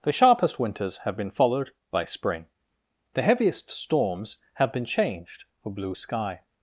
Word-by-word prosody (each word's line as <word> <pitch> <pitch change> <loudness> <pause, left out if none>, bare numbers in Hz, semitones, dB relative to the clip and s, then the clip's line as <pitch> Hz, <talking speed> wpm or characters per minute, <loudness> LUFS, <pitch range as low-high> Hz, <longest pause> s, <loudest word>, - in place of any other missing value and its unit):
The 150 - +2
sharpest 235 - +6
winters 105 -5 -2
have 105 - -4
been 100 -1 -5
followed 125 +6 +2 0.2
by - - 0
spring 80 -1 -2 0.7
The - - +1
heaviest - - +3
storms 95 +4 -1 0.2
have 135 - +2
been 125 -1 -3
changed 115 - -2 0.2
for 105 - -8
blue 95 -1 -6
sky. 100 -2 -4
105 Hz, 155 wpm, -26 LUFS, 95-135 Hz, 0.7 s, sharpest